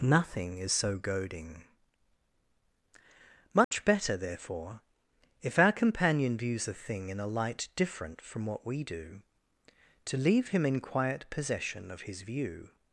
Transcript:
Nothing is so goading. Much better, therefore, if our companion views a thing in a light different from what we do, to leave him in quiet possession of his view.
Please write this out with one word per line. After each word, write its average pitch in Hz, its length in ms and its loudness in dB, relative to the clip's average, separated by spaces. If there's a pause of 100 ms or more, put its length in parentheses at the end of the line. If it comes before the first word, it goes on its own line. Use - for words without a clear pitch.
Nothing 127 540 2
is 95 160 -2
so 101 240 0
goading. 95 640 -4 (1900)
Much - 320 4
better, 196 320 4
therefore, 90 640 -6 (640)
if 131 160 2
our 190 120 10
companion 156 680 4
views 120 280 -2
a 107 60 -4
thing 95 360 -6
in 98 100 -4
a 101 80 -2
light 113 480 -2
different 85 440 -2
from - 280 -6
what 107 180 -6
we 135 180 -4
do, 90 420 -10 (840)
to - 120 -4
leave 202 320 4
him 175 160 2
in 135 140 2
quiet 131 520 -2
possession 98 600 -4
of 90 120 -10
his 95 180 -10
view. 98 480 -8 (240)